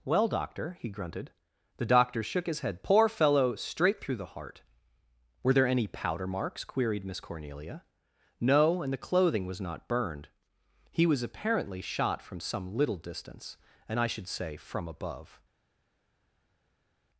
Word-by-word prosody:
"Well, 225 Hz, -, +4 dB
Doctor?" 180 Hz, -4 st, -4 dB
he 115 Hz, -, -5 dB
grunted. 100 Hz, -5 st, -8 dB, 0.5 s
The -, -, -2 dB
Doctor 125 Hz, -2 st, +5 dB
shook 180 Hz, -, -2 dB
his 155 Hz, -3 st, -2 dB
head 100 Hz, -, -4 dB
"Poor 220 Hz, +3 st, +7 dB
fellow 145 Hz, -, +4 dB
straight 185 Hz, -, +1 dB
through 130 Hz, -, -2 dB
the 95 Hz, -8 st, -9 dB
heart." -, -, -12 dB, 0.8 s
"Were 130 Hz, -, +5 dB
there 135 Hz, -1 st, +6 dB
any 125 Hz, -2 st, +2 dB
powder 85 Hz, -2 st, -3 dB
marks?" 95 Hz, +1 st, -4 dB
queried 110 Hz, -7 st, -1 dB
Miss 95 Hz, -1 st, -5 dB
Cornelia. 75 Hz, -2 st, -10 dB, 0.6 s
"No 150 Hz, +8 st, +5 dB
and 135 Hz, -, -3 dB
the 135 Hz, -, -5 dB
clothing 180 Hz, -, +3 dB
was 95 Hz, +1 st, -7 dB
not 85 Hz, -3 st, -7 dB
burned. 95 Hz, -12 st, -2 dB, 0.6 s
He 165 Hz, -, +3 dB
was 150 Hz, -6 st, +3 dB
apparently 120 Hz, -, -2 dB
shot -, -, -1 dB
from -, -, -10 dB
some 95 Hz, +2 st, -5 dB
little 140 Hz, -6 st, +2 dB
distance 85 Hz, 0 st, -10 dB, 0.3 s
and 110 Hz, +2 st, -2 dB
I 120 Hz, -, +3 dB
should 110 Hz, -4 st, -5 dB
say 80 Hz, -6 st, -5 dB
from 85 Hz, -, -7 dB
above." 80 Hz, -3 st, -9 dB
120 Hz, 155 wpm, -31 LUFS, 95-150 Hz, 0.8 s, Poor